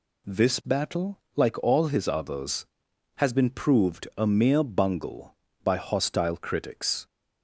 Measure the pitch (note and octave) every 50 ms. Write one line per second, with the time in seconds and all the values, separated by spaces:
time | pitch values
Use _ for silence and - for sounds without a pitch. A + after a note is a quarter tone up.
0 | _ _ _ _ _ G2+ F#2+ F#2+ A2+ C3 - - _ B2 C3+ C#3 C#3+ - - E3+
1 | F#3 G3+ G3 _ _ _ _ C#3+ C3 A#2 - - - A2+ B2+ D3+ E3 D3+ C#3+ A2+
2 | - - D2 D#2+ D2+ D2 D2 C#2 C2+ C#2 - - - _ _ _ _ _ _ _
3 | _ _ _ - D3 C3 A#2+ C3 B2+ B2 - - - D3 C#3 A#2 F#2+ F2+ E2+ -
4 | - - _ - A2 G#2+ G#2 G#2 A#2 B2+ C#3+ D3+ D#3 B2+ F#2+ F#2 F#2+ F#2+ F#2 E2
5 | D2+ - A1+ A#1+ - - _ _ _ _ _ _ _ G2 F#2 F2 - - A2 G2
6 | - - - G2+ E2+ E2+ E2+ - - - - D#2+ - B1+ - _ - - - -
7 | - _ _ _ _ _ _ _